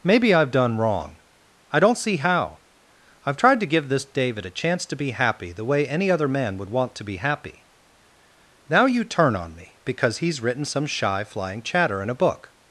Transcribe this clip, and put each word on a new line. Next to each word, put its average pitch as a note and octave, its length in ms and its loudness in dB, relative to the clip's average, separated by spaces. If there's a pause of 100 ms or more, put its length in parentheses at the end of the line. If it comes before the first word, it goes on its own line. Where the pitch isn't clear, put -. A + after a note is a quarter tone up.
Maybe A3 300 4
I've D3+ 180 4
done A#2+ 260 2
wrong. G2 420 -2 (520)
I D3 80 2
don't A3+ 180 4
see G3+ 200 -4
how. C#3+ 420 -2 (680)
I've C#3+ 120 -2
tried B3+ 220 6
to G3+ 80 -2
give C#3+ 220 0
this C3+ 140 0
David A#2+ 420 -4
a F#2 40 -8
chance E3+ 380 -2
to - 80 -6
be C3+ 160 -4
happy A2 400 -2
the G2+ 140 -10
way C#3+ 220 0
any F3 220 -2
other D#3 180 2
man C3 300 -2
would F#2+ 140 -10
want B2 240 -2
to - 80 -14
be G2+ 140 -8
happy. C#3+ 500 -6 (1000)
Now F#3 180 4
you A#3+ 180 0
turn C#3+ 320 2
on E2 200 -8
me - 300 -20
because B2 320 0
he's E3 240 -4
written B2 240 -2
some C#3+ 220 -4
shy G2+ 360 -2
flying G2+ 380 -8
chatter C3+ 400 -2
in G2+ 80 -4
a B2 60 -4
book!" - 380 -2 (160)